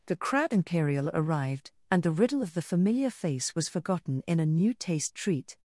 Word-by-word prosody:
The -, -, -1 dB
crowd 285 Hz, +1 st, +1 dB
imperial 160 Hz, -7 st, +1 dB
arrived, 145 Hz, -4 st, -2 dB, 0.2 s
and 185 Hz, -2 st, +4 dB
the 170 Hz, -, +2 dB
riddle 245 Hz, -, +2 dB
of 200 Hz, -, -4 dB
the 170 Hz, -, -2 dB
familiar 210 Hz, -, +2 dB
face 155 Hz, -, -3 dB
was 165 Hz, -1 st, 0 dB
forgotten 160 Hz, -7 st, -3 dB
in 170 Hz, -1 st, +1 dB
a 160 Hz, -, +2 dB
new 175 Hz, +10 st, +3 dB
taste 165 Hz, -, -3 dB
treat. 170 Hz, -11 st, -3 dB
170 Hz, 185 wpm, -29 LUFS, 155-195 Hz, 0.2 s, and